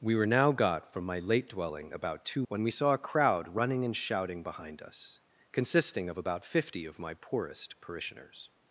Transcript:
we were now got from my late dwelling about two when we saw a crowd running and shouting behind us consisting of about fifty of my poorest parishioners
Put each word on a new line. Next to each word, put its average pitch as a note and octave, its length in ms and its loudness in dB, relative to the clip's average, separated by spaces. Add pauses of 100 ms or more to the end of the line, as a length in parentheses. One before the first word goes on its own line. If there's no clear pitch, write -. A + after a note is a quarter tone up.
we A2+ 120 4
were A2 100 6
now C3 260 6
got F#2+ 400 2
from F2+ 140 -4
my F2+ 140 -2
late F2+ 280 2
dwelling D#2 460 -6
about E2 320 -6
two - 220 -4
when G#2 140 -4
we A2+ 80 2
saw C#3+ 260 2
a C3 40 2
crowd G#2 580 2
running B2+ 300 0
and A#2 100 -2
shouting F2+ 480 -2
behind D#2 380 -10
us - 400 -14 (320)
consisting B2 560 0
of E2+ 80 -6
about F2 260 -4
fifty - 420 -2
of D#2 140 -12
my E2 140 -8
poorest - 680 -6
parishioners - 680 -12 (220)